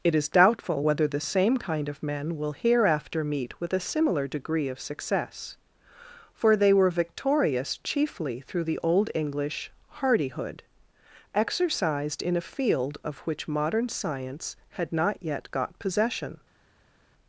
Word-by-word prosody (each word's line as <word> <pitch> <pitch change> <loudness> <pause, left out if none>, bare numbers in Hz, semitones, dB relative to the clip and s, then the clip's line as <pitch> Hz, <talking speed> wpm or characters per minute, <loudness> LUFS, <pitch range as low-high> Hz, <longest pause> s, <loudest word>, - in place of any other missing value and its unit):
It 170 -2 +4
is 150 -1 +2
doubtful 180 -4 +5
whether 150 0 +3
the 145 0 -3
same 195 - +3
kind 155 -9 -3
of 145 +1 -10
men 150 +2 -3
will 150 0 -3
hereafter 170 -7 +3
meet 145 -5 -4
with 170 +1 -4
a 185 - +1
similar 180 - +1
degree 150 0 -2
of 130 +1 -8
success; 145 - -4 0.8
for 220 -1 +5
they 200 -1 +6
were 190 -1 +6
victorious 170 - 0
chiefly 170 - -2
through 165 +6 -4
the 160 0 -2
old 180 +6 +3
English 145 -1 -3 0.2
hardihood, 225 - 0 0.7
exercised 190 - 0
in 175 0 0
a 170 - -6
field 145 - 0
of 150 -2 -6
which 160 -2 -3
modern 155 +11 0
science 135 -3 -5
had 170 -2 -5
not 170 +5 +1
yet 150 -4 -5
got 130 -1 -3
possession. 210 +5 -1
160 Hz, 140 wpm, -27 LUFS, 145-195 Hz, 0.8 s, they